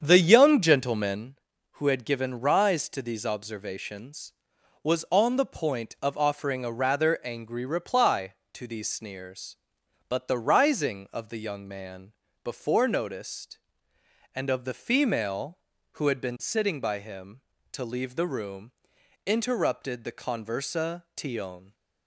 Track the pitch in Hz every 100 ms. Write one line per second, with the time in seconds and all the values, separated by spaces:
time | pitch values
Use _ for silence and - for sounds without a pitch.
0 | 147 185 165 226 294 294 165 139 123 110
1 | 101 101 120 135 _ _ _ - 143 131
2 | 117 131 131 123 135 175 208 165 - -
3 | 120 110 113 107 101 104 98 95 - 101
4 | 127 147 - _ _ _ _ _ 151 165
5 | - 190 240 254 262 - 160 123 113 -
6 | 143 147 147 - 143 131 120 117 131 143
7 | 160 165 127 117 113 120 127 170 - 247
8 | 220 110 98 _ _ - 123 113 101 -
9 | 107 95 92 95 - - _ _ _ _
10 | _ 127 - 123 117 185 294 226 143 98
11 | 98 117 107 117 107 101 98 98 95 92
12 | 95 _ _ _ 120 - - 190 247 160
13 | 104 95 - - - - _ _ _ _
14 | _ _ _ 131 135 131 123 - - 254
15 | 277 135 101 98 135 - _ _ _ -
16 | 147 131 123 120 - 220 202 151 110 104
17 | 104 95 95 123 _ _ _ - 120 123
18 | 127 127 175 127 101 98 110 _ _ _
19 | _ _ - 226 233 240 147 - 139 123
20 | 117 - - 117 107 120 - 170 160 175
21 | _ - 143 113 95 90 95 _ _ _